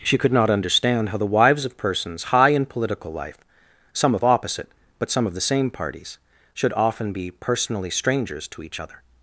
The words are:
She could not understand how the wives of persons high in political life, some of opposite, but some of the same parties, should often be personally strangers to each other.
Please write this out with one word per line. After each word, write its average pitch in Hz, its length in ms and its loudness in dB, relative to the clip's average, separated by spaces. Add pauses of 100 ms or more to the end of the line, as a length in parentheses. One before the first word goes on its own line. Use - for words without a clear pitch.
She - 140 0
could 123 160 2
not 113 160 4
understand 107 600 2
how 107 80 -6
the 101 80 0
wives 117 380 4
of 131 140 -8
persons 87 480 -4
high 127 240 6
in 143 160 2
political 107 480 -6
life, 76 320 -12 (480)
some 131 220 2
of 95 80 -2
opposite, - 460 2 (300)
but - 120 -4
some 120 160 0
of 90 60 -4
the 92 80 -6
same 135 280 0
parties, 78 480 -10 (360)
should - 200 0
often 110 400 0
be 90 180 -6
personally 107 580 -4
strangers 120 600 -2
to - 140 -14
each 80 180 -12
other. - 240 -14 (200)